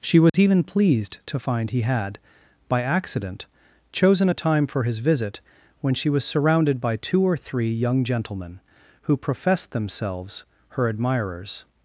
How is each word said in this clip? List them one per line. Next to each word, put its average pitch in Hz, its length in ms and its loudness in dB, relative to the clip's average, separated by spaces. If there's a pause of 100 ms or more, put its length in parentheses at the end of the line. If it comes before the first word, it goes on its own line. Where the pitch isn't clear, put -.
She - 160 2
was 160 220 6
even 190 240 4
pleased 156 640 0
to 131 120 -6
find 117 320 -2
he 127 120 0
had, 107 360 -2 (520)
by 123 120 0
accident, 120 640 -4 (460)
chosen 185 380 4
a 180 60 2
time 151 340 2
for 131 160 -2
his 117 160 -2
visit 117 420 -2 (400)
when 135 140 0
she - 140 -2
was 143 140 0
surrounded 151 560 2
by 117 180 -2
two 190 260 0
or 185 120 2
three 117 380 -2
young 120 300 0
gentlemen, 101 580 -6 (400)
who 147 140 2
professed - 560 -2
themselves 98 720 -6 (260)
her 123 180 -2
admirers. 107 760 -4 (180)